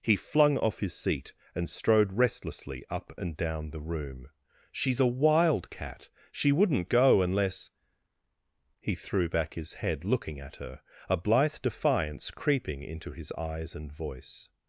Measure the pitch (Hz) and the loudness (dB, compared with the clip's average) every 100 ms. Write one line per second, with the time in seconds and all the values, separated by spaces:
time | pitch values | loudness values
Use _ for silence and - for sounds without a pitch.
0 | - 101 - 151 147 135 110 - 95 - | 2 0 2 4 4 4 0 0 -4 -2
1 | 98 71 - _ _ 87 85 - - 110 | 0 0 -4 _ _ -4 -4 -2 4 4
2 | 104 98 120 - 82 - - 67 - 90 | 4 2 0 0 -8 -8 -8 -8 -6 -8
3 | - - 87 78 82 80 78 78 76 82 | -6 -6 -6 -2 -2 -2 -6 -6 -4 -4
4 | 71 64 65 _ _ _ _ - 135 123 | -4 -10 -14 _ _ _ _ -4 -2 2
5 | 127 127 156 156 170 110 - - 69 - | 2 4 4 4 4 2 -2 -10 -10 -10
6 | - _ _ - 143 143 196 123 87 120 | -18 _ _ 0 2 4 4 2 2 4
7 | 135 104 90 95 98 - - _ _ _ | 6 6 4 2 0 -2 -10 _ _ _
8 | _ _ _ _ _ _ _ _ - 92 | _ _ _ _ _ _ _ _ -6 -6
9 | - 98 85 82 80 - 78 - 104 76 | -2 0 2 0 -2 -6 -8 -4 -4 -2
10 | 87 120 - 71 69 - 65 67 _ - | -2 -2 -2 -8 -10 -10 -10 -10 _ -20
11 | - 90 104 117 147 - - - 151 117 | -2 -2 4 4 2 0 -4 0 0 2
12 | 76 73 - - - 139 - 69 - 82 | 0 -4 -8 -2 0 0 -2 -6 -6 -8
13 | - 71 76 - 80 80 80 80 76 73 | -8 -8 -8 -6 -4 -4 -6 -8 -10 -6
14 | 78 65 - - - _ | -6 -6 -12 -14 -14 _